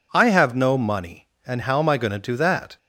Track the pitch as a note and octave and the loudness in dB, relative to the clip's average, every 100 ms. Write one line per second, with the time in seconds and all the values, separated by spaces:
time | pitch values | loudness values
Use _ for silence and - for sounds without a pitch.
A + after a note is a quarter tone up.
0 | _ E3+ A#3 F#3+ C#3+ B2 C3 C3+ G#2+ G2+ | _ 2 4 4 4 2 2 2 0 -2
1 | F2 F2 _ _ - B2 G#2 C3+ D#3 C#3 | -6 -18 _ _ -8 -6 -2 0 0 0
2 | A2 G2+ G2+ B2 E3 F3 - - | -2 -4 -6 -2 0 -2 -6 -20